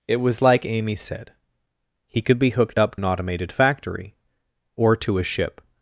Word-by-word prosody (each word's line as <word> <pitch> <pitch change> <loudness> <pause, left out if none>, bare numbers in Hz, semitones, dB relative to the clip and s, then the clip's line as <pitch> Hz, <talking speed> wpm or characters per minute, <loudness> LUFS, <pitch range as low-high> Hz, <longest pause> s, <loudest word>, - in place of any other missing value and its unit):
It - - +1
was 125 -1 -1
like 125 -1 +5
Amy 110 -1 -3
said: - - -10 0.7
He 115 - -3
could 125 +2 +3
be 130 -2 +3
hooked 115 -1 0
up 110 -1 +2
an 100 - -9
automated 90 -1 -3
factory 130 -8 0 0.6
Or 115 0 +4
to 105 -4 -2
a 90 - -1
ship. - - -4
110 Hz, 175 wpm, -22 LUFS, 95-125 Hz, 0.7 s, like